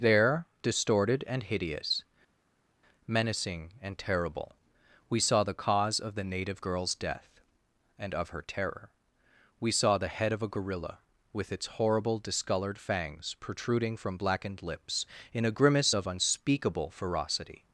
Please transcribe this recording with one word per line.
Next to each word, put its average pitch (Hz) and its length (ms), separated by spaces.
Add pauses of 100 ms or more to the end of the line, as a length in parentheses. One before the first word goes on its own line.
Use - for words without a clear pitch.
There, 117 460 (160)
distorted 113 640
and 127 160
hideous, 92 580 (1040)
menacing 104 640 (100)
and 95 160
terrible, 87 600 (520)
we 117 120
saw 104 240
the 98 80
cause 104 480
of 107 140
the 101 80
native 95 380
girl's 90 360
death, - 460 (580)
and 101 160
of 85 140
her 80 120
terror. - 480 (680)
We 113 120
saw 104 280
the 92 80
head 110 260
of 104 80
a 110 60
gorilla, 95 500 (340)
with 101 200
its - 260
horrible, 110 400
discolored 98 600
fangs 82 600
protruding 113 580
from 95 200
blackened 95 460
lips - 420 (260)
in 113 140
a 113 60
grimace 143 420
of 98 160
unspeakable 92 840
ferocity. - 760 (100)